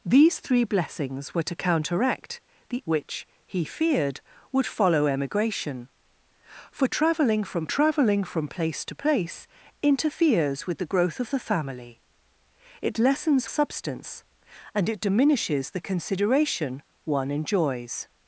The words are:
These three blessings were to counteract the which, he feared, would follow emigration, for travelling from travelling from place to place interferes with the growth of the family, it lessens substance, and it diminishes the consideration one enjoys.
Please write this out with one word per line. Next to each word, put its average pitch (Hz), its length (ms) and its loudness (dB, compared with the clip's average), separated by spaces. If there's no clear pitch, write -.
These 277 360 6
three 247 240 2
blessings 147 720 -4
were 165 100 2
to 170 100 -6
counteract 175 840 -2
the 247 180 -6
which, 156 380 -4
he 175 180 -4
feared, 175 560 -2
would 262 160 0
follow 165 400 2
emigration, 139 840 -2
for - 160 0
travelling 277 560 2
from 165 240 -4
travelling 233 600 2
from 151 260 -4
place 165 380 -4
to 151 80 -12
place 233 520 -2
interferes 269 880 2
with 175 120 -4
the 165 120 -4
growth 175 300 2
of 240 100 -4
the 269 80 0
family, 127 640 -4
it 226 180 -2
lessens 269 500 2
substance, - 760 -4
and 190 140 2
it 214 120 -4
diminishes 208 720 2
the 180 80 -4
consideration 190 1040 -2
one 139 260 -2
enjoys. 143 800 -2